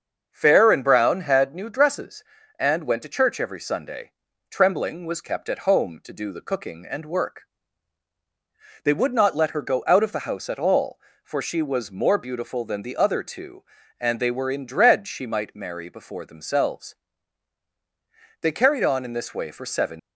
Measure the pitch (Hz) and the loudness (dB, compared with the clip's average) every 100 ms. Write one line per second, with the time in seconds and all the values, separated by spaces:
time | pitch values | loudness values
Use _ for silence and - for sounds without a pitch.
0 | _ _ _ _ 151 165 220 156 127 127 | _ _ _ _ 6 8 6 4 4 4
1 | 120 185 131 135 135 156 220 214 285 - | 4 2 2 2 2 -2 -10 2 2 2
2 | - - _ _ _ - 139 165 135 117 | -12 -16 _ _ _ -4 -2 -2 0 -2
3 | 143 - 262 - 113 95 - 95 76 67 | -2 0 0 0 -6 -6 -6 -6 -6 -12
4 | 55 _ _ _ _ - 196 165 98 165 | -14 _ _ _ _ 2 4 4 -4 -4
5 | 165 170 - 92 - 101 - 190 92 80 | -8 -8 -6 -6 -4 -2 2 2 2 -8
6 | - 90 104 85 - - - 85 82 143 | -14 -8 -8 -8 -6 -6 -6 -12 -10 -10
7 | 151 175 135 - _ _ _ _ _ _ | -4 -4 -4 -8 _ _ _ _ _ _
8 | _ _ _ _ _ _ - - 147 147 | _ _ _ _ _ _ -20 -4 0 2
9 | 254 247 202 147 160 151 127 127 - 185 | 2 4 2 4 0 0 -2 -2 4 4
10 | 214 151 127 98 - 117 165 165 73 - | 4 -4 -4 -6 -6 -2 2 2 0 -10
11 | _ _ _ 143 - 170 147 131 107 95 | _ _ _ -6 -2 -4 0 -2 -4 -2
12 | 131 202 127 120 117 127 110 104 101 - | 2 2 -2 -6 -4 -6 -4 -4 -4 0
13 | 196 156 - - 73 62 _ _ _ _ | 2 2 -4 -10 -12 -14 _ _ _ _
14 | 120 117 123 123 131 139 123 131 240 143 | -4 0 -2 -2 -2 -4 -4 4 6 4
15 | 101 - 123 110 107 104 95 87 87 110 | 0 -10 -4 -4 -4 -8 -8 -8 -10 -14
16 | - 92 82 80 - 143 113 69 - _ | -12 -10 -10 -14 -2 0 0 -4 -16 _
17 | _ _ _ _ _ _ _ _ _ _ | _ _ _ _ _ _ _ _ _ _
18 | _ _ _ _ 160 156 262 285 175 131 | _ _ _ _ -4 4 2 4 0 0
19 | 127 120 - 98 80 - 131 - 92 82 | -2 -6 -4 -6 -6 -8 -6 -2 -2 -4
20 | _ | _